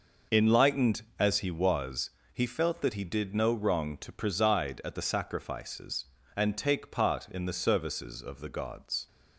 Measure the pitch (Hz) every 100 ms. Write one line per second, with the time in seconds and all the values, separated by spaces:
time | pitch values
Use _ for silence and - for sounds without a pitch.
0 | _ _ _ 110 110 113 139 139 123 104
1 | - - 104 - 92 82 92 78 67 65
2 | - _ _ - 123 - 165 165 135 104
3 | 90 107 98 104 110 117 104 85 76 73
4 | - - 107 92 107 101 71 67 87 87
5 | - 104 90 82 - 60 - - 50 -
6 | - _ _ - 104 104 143 143 - -
7 | 104 69 - 90 90 - - 101 76 -
8 | 62 57 - 69 73 76 65 52 - -
9 | - _ _